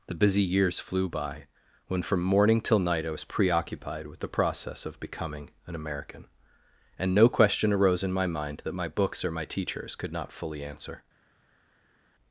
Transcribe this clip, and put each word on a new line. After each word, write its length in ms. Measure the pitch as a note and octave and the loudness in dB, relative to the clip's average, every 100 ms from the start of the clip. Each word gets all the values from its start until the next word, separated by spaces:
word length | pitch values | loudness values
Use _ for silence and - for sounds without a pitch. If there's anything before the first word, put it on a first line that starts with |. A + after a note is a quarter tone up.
| - | -10
The 80 | |
busy 280 | D#2+ G#2 G2 | 2 4 4
years 360 | F#2 F#2 F#2+ - | 2 4 2 0
flew 280 | - F#2 F#2+ | -2 -2 -2
by, 360 | D#2 D2 D2+ - _ _ _ _ | -2 -6 -8 -16 _ _ _ _
when 140 | F#2 | -4
from 220 | - F#2 | 0 0
morning 360 | F2+ G2 G#2 A2+ | 4 6 6 4
till 200 | - G#2+ | 4 2
night 260 | F2 E2+ | 4 0
I 60 | D#2+ | -2
was 120 | D#2 | -6
preoccupied 840 | - - F#2 E2+ - D#2+ D2+ D#2 D#2 | -6 0 2 2 -2 -10 -8 -8 -10
with 120 | D2+ | -10
the 80 | E2 | -4
process 580 | - F2 - - D2+ | 0 0 0 -6 -6
of 140 | D#2 - | -8 -8
becoming 520 | D#2+ - D#2+ D2 D2 _ - | -12 -6 -6 -6 -12 _ -10
an 80 | |
American; 500 | E2 D2+ D2 D2+ E2 - _ _ _ _ _ _ - | -8 -6 -8 -10 -16 -20 _ _ _ _ _ _ -4
and 160 | F#2 | 2
no 160 | F#2+ A#2+ | 6 6
question 420 | - G#2+ - G#2+ | 8 4 4 0
arose 320 | G2+ F#2+ F2+ | 4 4 4
in 80 | G2 | 0
my 140 | F#2+ | 0
mind 380 | F#2 D#2+ D2 D2+ | -2 -2 -4 -6
that 80 | - | -8
my 140 | F2 E2+ | -6 -4
books 360 | F2+ G2 - | 0 0 0
or 60 | F2+ | -2
my 160 | E2 | -4
teachers 500 | D#2 - F2+ - - | -4 -4 -4 -6 -8
could 160 | - F2 | -8 -6
not 200 | E2 - | -6 -8
fully 340 | - E2 D2+ | -8 -8 -6
answer. 380 | C#2+ D2 - - _ _ _ _ _ _ _ _ _ _ _ _ _ | -8 -8 -8 -10 _ _ _ _ _ _ _ _ _ _ _ _ _